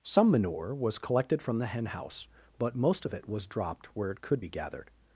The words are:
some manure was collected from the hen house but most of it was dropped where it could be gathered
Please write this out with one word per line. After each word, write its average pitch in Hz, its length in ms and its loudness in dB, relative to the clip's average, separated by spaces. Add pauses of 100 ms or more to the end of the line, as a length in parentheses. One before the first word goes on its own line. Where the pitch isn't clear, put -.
some 220 280 6
manure 92 420 2
was 123 240 -2
collected 131 440 0
from 117 180 -2
the 120 80 -2
hen 117 200 -4
house - 400 -10 (340)
but 120 140 0
most 135 300 2
of - 100 -4
it 104 120 -10
was 104 200 -4
dropped 107 480 -6
where 101 160 -2
it 98 80 -10
could 135 220 0
be 90 100 -8
gathered 76 400 -8 (260)